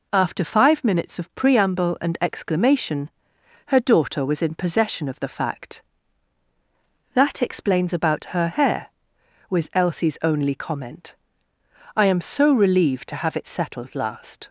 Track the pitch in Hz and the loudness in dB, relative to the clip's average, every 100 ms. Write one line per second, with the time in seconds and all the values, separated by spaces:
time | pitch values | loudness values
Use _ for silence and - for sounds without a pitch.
0 | _ 196 180 - 165 214 262 311 220 175 | _ 0 0 -2 -2 4 4 4 0 0
1 | - - 170 - 269 247 196 185 175 175 | -2 -6 -8 0 2 4 2 0 -2 -2
2 | 170 165 175 - - 165 247 277 - 143 | -4 -2 -4 -4 -4 0 2 2 0 -6
3 | 143 _ _ _ _ _ - 262 254 196 | -6 _ _ _ _ _ 0 0 4 2
4 | 135 - 135 151 160 160 175 220 214 - | 2 -4 -2 0 -2 -2 -2 0 0 -2
5 | 139 - 139 - 127 - - - _ _ | -6 -6 -8 -4 -6 -6 -12 -16 _ _
6 | _ _ _ _ _ _ _ _ _ _ | _ _ _ _ _ _ _ _ _ _
7 | _ 247 285 - 247 - - 180 180 170 | _ 2 2 0 -4 -2 0 0 0 0
8 | 165 151 - 180 170 220 269 127 - _ | 0 -2 -4 -2 -2 0 0 0 -8 _
9 | _ _ _ _ _ 180 160 185 180 - | _ _ _ _ _ -2 0 0 0 0
10 | 165 - 165 151 143 135 - 143 123 165 | -2 0 0 0 -2 -4 -6 -8 -8 -12
11 | - _ _ _ _ _ _ _ - - | -18 _ _ _ _ _ _ _ -6 0
12 | 202 180 - - 294 262 196 185 160 131 | 2 2 0 2 4 4 4 4 2 0
13 | - 143 165 - - - 131 - 135 139 | -6 -6 -4 -4 -4 -4 -4 -6 -8 -6
14 | 110 117 - - - | -6 -6 -12 -12 -14